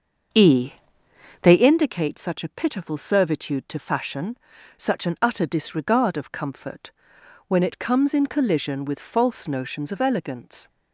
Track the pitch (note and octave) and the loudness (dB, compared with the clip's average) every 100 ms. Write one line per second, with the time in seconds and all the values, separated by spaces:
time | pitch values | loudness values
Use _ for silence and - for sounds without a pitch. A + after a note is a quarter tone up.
0 | _ _ _ A3 F#3+ B2+ C3 - _ _ | _ _ _ 6 8 6 0 -10 _ _
1 | _ _ - - F3+ F3 B3+ D#4+ D#4 - | _ _ -20 2 6 8 6 4 2 0
2 | D#3 - - E3 E3 - E4 G3 D#3+ D3+ | -4 -4 -8 -8 -10 -4 -4 -4 -8 -8
3 | - G3+ E3+ D#3 - C#3 - D#3 - C#3+ | 0 2 2 -2 -4 -6 -6 -10 -4 -4
4 | - C#3 F#3 A#3+ _ - - _ - - | -4 -6 -8 -10 _ -20 -20 _ -4 -2
5 | F3+ E3+ A#3+ - D#3+ D#3+ - D#3+ D3+ A#3 | -4 0 -2 0 -4 -2 -4 -8 0 0
6 | A#3 D3+ - - C#3+ - - - - _ | 2 -2 -10 -8 -8 -8 -14 -14 -20 _
7 | _ - - - _ F#3 F3 - - B3+ | _ -20 -20 -20 _ 0 0 -4 -2 0
8 | C#4 C#4+ C#4+ D4+ B3 D3+ - C3+ C#3+ C#3+ | 2 0 0 0 0 0 -2 -6 -6 -8
9 | - A#3 B3 - - C3+ B2 - D3 F#3+ | -4 0 0 -2 -6 -4 -6 -8 -8 -2
10 | C4 A3+ - B2 - - - _ _ | -2 -2 -4 -12 -10 -12 -12 _ _